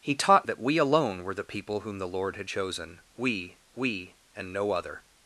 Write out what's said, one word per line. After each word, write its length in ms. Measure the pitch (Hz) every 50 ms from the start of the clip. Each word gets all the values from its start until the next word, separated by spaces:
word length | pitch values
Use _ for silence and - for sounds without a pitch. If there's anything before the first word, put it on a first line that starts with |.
| -
"He 120 | 147 139
taught 320 | - - - 196 190
that 180 | - 117 104 -
we 160 | 110 131 151
alone 480 | 165 147 135 143 160 151 110 95 90 87
were 100 | 95 95
the 80 | 98
people 380 | - - - 104 98 - 104 104
whom 180 | 95 110 101 98
the 80 | 95
Lord 300 | 90 90 92 95 98 92
had 100 | 107 98
chosen, 560 | 98 - 104 95 92 87 90 82 82 85 90 - _ _
we 400 | - 123 131 113 95 87 90 - _ _ _ _
we 400 | 117 131 127 110 92 90 - - _ _ _ _
and 180 | 104 95 92 92
no 160 | 101 104 104
other. 320 | 95 87 85 76 76 - - _ _ _ _